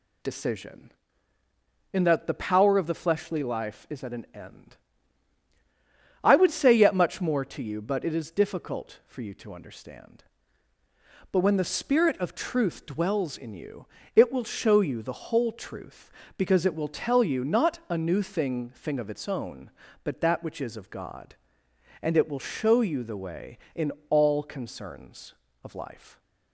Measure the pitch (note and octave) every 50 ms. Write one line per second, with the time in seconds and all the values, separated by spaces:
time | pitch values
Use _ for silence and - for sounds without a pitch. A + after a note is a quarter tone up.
0 | _ _ _ _ _ C3 - - - C3 A2+ G2+ - - - - - - _ _
1 | _ _ _ _ _ _ _ _ _ _ _ _ _ _ _ _ _ _ - F#3+
2 | F3+ E3+ E3+ - - - D3+ - - - F#3 F#3 G3+ G3+ G3 G3 E3 D#3 E3 -
3 | - F3 D#3+ D#3 - - E3 D#3 C#3 A#2+ A#2 A2+ A2+ G#2+ G#2 - - _ D3+ C3
4 | - A#2+ A#2+ A#2+ G2+ _ - G#2+ F#2 F#2+ G#2 - F#2+ - - _ _ _ _ _
5 | _ _ _ _ _ _ _ _ _ _ _ _ _ _ _ _ _ _ _ _
6 | _ _ _ _ - F3 B3+ D#4+ F#4 E4+ - - - B3+ A#3+ A3+ G#3 G3 F#3+ F#3
7 | F3+ D#3+ - - F#3 E3 D3+ C#3 C3+ - - D3+ B2 G#2+ G#2 G#2+ G#2+ A#2+ C#3 C3
8 | B2+ E3 D3+ E3 D3+ - _ - G#3 G3+ - F3 - - C#3 F#2+ - - - -
9 | _ _ - - A#2 G2+ F#2+ - - A2 F2+ F2 D2 F2 - - - E2 C#2+ A1+
10 | - - - - _ _ _ _ _ _ _ _ _ _ _ _ _ _ _ _
11 | _ _ - - - _ - F#3 F3+ G3+ G3+ F#3+ F3+ - - - - - C4+ D#4
12 | F4 E4+ C4 - F#3 - - - - - - B3+ A#3 E3+ - - - - C3 C#3
13 | E3 F#3 G#3 G#3 F#3 D3+ - - B2+ A2+ G#2 E2+ B1+ G1+ F#2+ F2 - _ - -
14 | - - _ G#3+ B3 A#3+ C#4 B3+ A3+ - - - - A3+ G#3 G#3 G3+ D#3 B2 A2+
15 | A2 A#2+ - - - - - A#3 A#3+ A3+ A3+ - - - - - - - - -
16 | - _ - - - - - - F#3+ - F#3+ F3+ D3 F#3 D3 D#3+ D3+ D3 - -
17 | - A#3 B3 B3 A#3 E3+ C3+ B2+ B2 C#3+ F3+ A3+ C#4+ E4+ - - _ _ E3+ E3
18 | D#3+ E3 F3+ G#3 G3 - - E3+ D3 C3+ B2+ B2 A#2+ A#2+ B2 - - D#3+ C#3+ B2+
19 | A2 G2 G#2 - - - G3 D#3+ A2+ F2+ C#2+ C2+ C2+ - _ _ - - - _
20 | _ D3+ C#3 - - E3 E3+ - - D#3+ - - C3+ A#2 G#2+ A2 F#2+ _ - G2+
21 | F#2 A1+ - - - _ - _ _ _ _ _ _ _ _ _ _ _ - -
22 | - E3 E3 D#3+ - - D3 C3+ - - - - - A3 A3+ B3 A#3 F#3 D3+ B2+
23 | A#2+ G#2+ G#2+ G2 F#2+ F2+ E2 C#2+ A1+ C2 - - - - _ - D#3 D3 - -
24 | _ _ D#3 D3+ D3+ D3+ D3 D3 D3 - - C#3 A#2+ A2 - - G#2+ F2+ C#2+ C2
25 | B1+ B1+ - - - - _ _ _ _ _ _ - - - F#2 C#2+ - - -
26 | - - - _ _ _ _ _ _ _